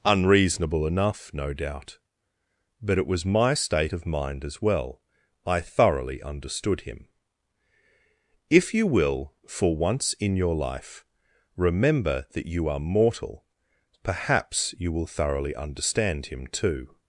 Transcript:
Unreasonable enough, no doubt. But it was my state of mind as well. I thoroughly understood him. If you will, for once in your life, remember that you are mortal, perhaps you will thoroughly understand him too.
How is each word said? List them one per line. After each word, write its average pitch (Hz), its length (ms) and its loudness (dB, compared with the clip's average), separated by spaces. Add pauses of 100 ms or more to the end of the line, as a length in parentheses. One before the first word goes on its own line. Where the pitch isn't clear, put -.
Unreasonable 92 840 4
enough, 95 440 -2
no 71 220 -6
doubt. 71 460 -8 (800)
But 101 160 2
it 92 80 2
was 87 180 0
my 107 300 4
state 80 420 0
of 87 140 -6
mind 69 380 -4
as 71 180 -10
well. 78 380 -2 (440)
I 90 160 0
thoroughly 69 600 2
understood 73 600 -4
him. - 260 -14 (1400)
If 175 260 6
you 220 120 2
will, 73 460 2 (160)
for 85 300 0
once 92 420 0
in 98 160 0
your 87 200 0
life, 65 500 -8 (500)
remember 90 760 2
that - 120 -4
you 85 220 -2
are 71 120 -2
mortal, 104 680 0 (580)
perhaps - 760 -2
you 87 140 -2
will 80 160 -2
thoroughly 71 480 -2
understand 76 680 -4
him 65 220 -10
too. 69 480 -4 (140)